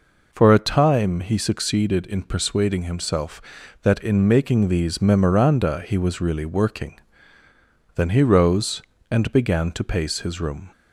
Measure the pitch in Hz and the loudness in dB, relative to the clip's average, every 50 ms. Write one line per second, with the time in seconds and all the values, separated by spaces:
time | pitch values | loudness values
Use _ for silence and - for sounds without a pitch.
0 | _ _ _ _ _ _ _ - 113 110 107 107 - - - 147 143 156 143 123 | _ _ _ _ _ _ _ 4 6 6 6 6 2 0 0 2 2 4 2 2
1 | 107 95 87 87 92 - 113 101 - - 104 - - - - 107 104 101 98 92 | 0 -2 -2 -4 -2 -2 -4 -2 -2 -4 -4 -4 -4 -4 -2 -2 0 0 -2 -2
2 | 92 - 101 95 - _ - 90 - - - 104 101 101 95 92 87 87 87 87 | -2 -4 -6 -6 -6 _ -6 -6 -6 -4 -2 -2 0 0 -2 -4 -4 -6 -8 -8
3 | - - 95 78 76 80 - - - - - - - - - _ _ 101 101 - | -6 -6 -4 -6 -6 -8 -12 -20 -20 -20 -20 -20 -20 -20 -20 _ _ 0 0 0
4 | - 113 104 98 98 101 113 139 139 - 131 113 104 90 90 87 85 82 - - | 0 0 2 2 4 4 4 2 2 2 0 0 2 0 0 0 -2 -2 -2 0
5 | 98 101 104 98 95 90 90 101 120 151 151 127 - 80 71 - - - 104 92 | 2 2 4 4 4 2 4 4 4 2 2 2 0 -2 -4 -6 -6 -4 -4 -2
6 | 90 90 87 - 87 85 80 76 78 80 87 95 107 107 _ - - 71 - - | -2 -2 -4 -2 -4 -4 -4 -4 -6 -6 -2 -2 -2 -2 _ -8 -12 -12 -12 -20
7 | _ _ _ _ _ _ _ _ _ _ _ _ _ _ _ _ _ _ _ - | _ _ _ _ _ _ _ _ _ _ _ _ _ _ _ _ _ _ _ -4
8 | 87 85 98 135 143 127 101 90 87 85 90 101 - - - - - _ _ _ | -2 0 2 2 4 4 6 6 6 4 2 0 -2 -6 -10 -12 -14 _ _ _
9 | _ _ 120 117 107 113 - 131 123 110 90 80 82 85 - - - - - 92 | _ _ -2 -2 -2 2 0 0 0 2 -2 0 -2 -4 -4 -6 -6 -4 -4 -4
10 | 80 78 - - - 90 87 90 85 76 71 78 95 92 _ _ _ _ | -4 -4 -8 -8 -8 -8 -6 -6 -6 -8 -8 -10 -14 -18 _ _ _ _